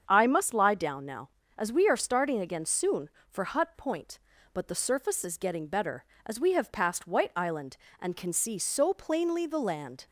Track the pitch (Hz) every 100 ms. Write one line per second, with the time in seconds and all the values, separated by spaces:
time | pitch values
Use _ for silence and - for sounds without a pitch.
0 | - 202 233 320 - 226 202 208 151 139
1 | 139 127 135 _ _ - 214 262 403 254
2 | - 247 277 233 175 170 160 - 381 220
3 | 147 _ _ - 185 294 339 - 277 175
4 | - - _ _ _ 180 - 175 - 269
5 | - 381 180 - 190 165 151 190 185 127
6 | _ _ - 226 349 359 220 - 175 -
7 | - 208 392 - 175 160 135 - - -
8 | 185 175 180 170 226 202 - - 311 381
9 | - 320 339 339 339 311 220 151 135 127
10 | -